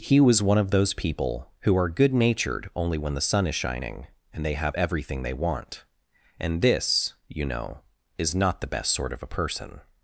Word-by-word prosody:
He 140 Hz, 0 st, +6 dB
was 120 Hz, -6 st, +8 dB
one 100 Hz, +1 st, +4 dB
of 100 Hz, -2 st, +1 dB
those 100 Hz, 0 st, +3 dB
people 80 Hz, -5 st, -4 dB
who 95 Hz, -, +3 dB
are 90 Hz, -1 st, +2 dB
good 135 Hz, +12 st, +4 dB
natured 120 Hz, -2 st, +1 dB
only 85 Hz, -2 st, -1 dB
when 75 Hz, -2 st, -4 dB
the 70 Hz, -, +1 dB
sun 100 Hz, -2 st, +2 dB
is 75 Hz, -, -3 dB
shining 60 Hz, +1 st, -5 dB, 0.3 s
and 80 Hz, 0 st, -6 dB
they 75 Hz, -, -1 dB
have 75 Hz, 0 st, -3 dB
everything 65 Hz, -1 st, -2 dB
they 65 Hz, +1 st, -4 dB
want, 80 Hz, +1 st, -5 dB, 0.5 s
and 85 Hz, +1 st, -3 dB
this, -, -, +3 dB
you 75 Hz, -2 st, -5 dB
know, 65 Hz, -3 st, -6 dB, 0.4 s
is 80 Hz, +1 st, 0 dB
not 95 Hz, -2 st, +1 dB
the -, -, -5 dB
best -, -, 0 dB
sort -, -, -1 dB
of -, -, -10 dB
a -, -, -12 dB
person. -, -, -5 dB
85 Hz, 205 wpm, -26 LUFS, 75-100 Hz, 0.5 s, was